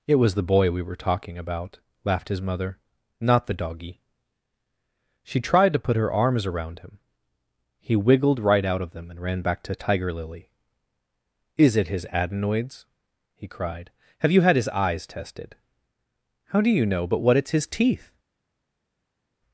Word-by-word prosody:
"It 150 - +5
was 120 -7 +4
the 100 0 -1
boy 95 0 +4
we 90 +1 -4
were 90 0 -8
talking 90 -1 -4
about," 85 +1 -8 0.3
laughed 95 -3 -2
his 100 -2 -3
Mother. 95 0 -5 0.4
"Not 120 +1 +3
the - - -2
doggie." 85 0 -9 1.2
She 130 - -3
tried 185 +9 +5
to 145 - +2
put 115 0 -1
her 110 -1 0
arms 125 -5 +1
around 85 -2 -6
him. 95 +2 -22 0.8
He 115 - 0
wiggled 130 +5 +4
right 100 -2 +3
out 95 0 -1
of 85 -2 -7
them 85 +1 -14
and 85 0 -16
ran 90 0 -4
back 90 0 -2
to - - -6
Tiger 90 -3 -1
Lily. 80 0 -12 1.1
"Is 145 -7 +6
it 105 -4 +1
his 95 -3 -5
adenoids?" 100 +8 -3 0.5
he - - -14
cried. 85 0 -8 0.3
"Have 155 - +2
you 190 +1 +7
had 180 0 +6
his 125 -4 +1
eyes 95 -4 -2
tested? - - -14 0.9
How 200 - +1
do 225 - +3
you 205 - +3
know 95 -4 -1
but 90 - -1
what 125 +1 +5
it's 140 0 +1
his 155 -1 +1
teeth?" 245 +3 -1
95 Hz, 170 wpm, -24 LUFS, 90-125 Hz, 1.2 s, you